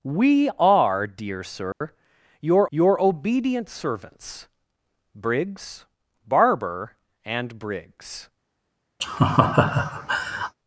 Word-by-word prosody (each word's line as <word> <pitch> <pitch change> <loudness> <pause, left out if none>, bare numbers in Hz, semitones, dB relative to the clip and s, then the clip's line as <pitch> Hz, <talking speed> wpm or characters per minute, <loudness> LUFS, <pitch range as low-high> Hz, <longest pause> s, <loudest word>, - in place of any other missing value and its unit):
We 275 - +3
are, 170 - +4
dear 100 -2 -10
Sir, 100 - -9 0.5
your 180 +6 +3
your 180 +5 +3
obedient 230 - 0
servants," - - -9 0.7
Briggs, 120 - -5 0.4
Barber, - - +1 0.3
and 115 +1 -6
Briggs." 105 -2 -10
150 Hz, 65 wpm, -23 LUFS, -, 0.7 s, are